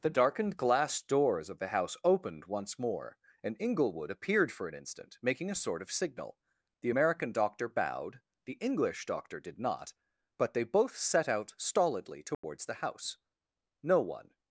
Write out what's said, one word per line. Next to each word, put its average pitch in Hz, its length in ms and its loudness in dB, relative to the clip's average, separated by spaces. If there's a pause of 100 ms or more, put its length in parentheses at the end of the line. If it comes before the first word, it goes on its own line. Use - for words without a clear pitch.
The 160 80 2
darkened 151 480 2
glass 131 460 2
doors 120 440 4
of 90 120 -10
the 95 80 -4
house 92 360 0
opened 165 420 2
once 101 340 -6
more, 95 380 -4 (260)
and 110 160 -4
Inglewood 123 500 0
appeared 185 420 0
for - 160 -8
an 78 60 -8
instant, - 480 -14
making 127 300 -2
a - 100 -6
sort 90 220 -2
of - 80 -10
signal. - 480 -6 (440)
The 120 80 2
American 147 420 2
doctor 107 360 0
bowed, 87 540 -4 (240)
the 135 140 -10
English 175 480 0
doctor 85 320 -6
did 80 180 -12
not, 107 380 -4 (420)
but 123 160 0
they 120 120 0
both 220 300 2
set - 320 0
out 107 300 -2
stolidly 101 640 0
towards - 460 -8
the - 180 -6
house. - 320 -8 (640)
No 170 180 4
one 82 320 -4 (200)